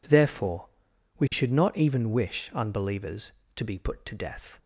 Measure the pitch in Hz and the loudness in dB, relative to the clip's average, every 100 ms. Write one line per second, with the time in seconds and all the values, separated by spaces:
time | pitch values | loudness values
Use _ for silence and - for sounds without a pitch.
0 | - 147 143 - 98 85 - _ _ _ | 6 6 6 0 -4 -4 -12 _ _ _
1 | _ _ 143 - 127 135 185 - 151 131 | _ _ 0 2 2 4 2 2 2 2
2 | 113 117 104 - - - 110 104 98 101 | 0 0 -2 -6 -8 -4 -2 -2 -2 -4
3 | 101 107 - _ _ - 107 95 - - | -6 -10 -10 _ _ -8 -8 -4 -6 -6
4 | - 107 90 - - - | -12 -8 -8 -10 -18 -20